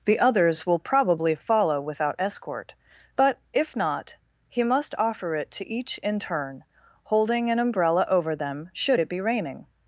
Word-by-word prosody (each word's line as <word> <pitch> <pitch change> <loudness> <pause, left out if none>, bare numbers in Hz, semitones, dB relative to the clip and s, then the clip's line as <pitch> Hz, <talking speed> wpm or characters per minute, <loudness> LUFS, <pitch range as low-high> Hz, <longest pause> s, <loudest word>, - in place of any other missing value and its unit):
The 210 +1 +4
others 170 -10 +4
will 175 -1 +2
probably 165 -8 +2
follow 160 -3 +2
without 150 +1 -3
escort, 195 +2 -4 0.4
but 270 -1 +4 0.2
if 310 - 0
not, - - -3 0.3
he 240 - -1
must 260 +5 0
offer 215 -7 -1
it 150 - -5
to 195 - -6
each 240 +2 -4
in 210 0 -2
turn, 140 -8 -5 0.4
holding 235 +2 +1
an 230 - +2
umbrella 185 -8 +2
over 170 -4 +2
them 145 +2 -7
should 270 -2 +2
it 165 - 0
be 180 - -4
raining. 225 +5 -3
190 Hz, 165 wpm, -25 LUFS, 160-235 Hz, 0.4 s, The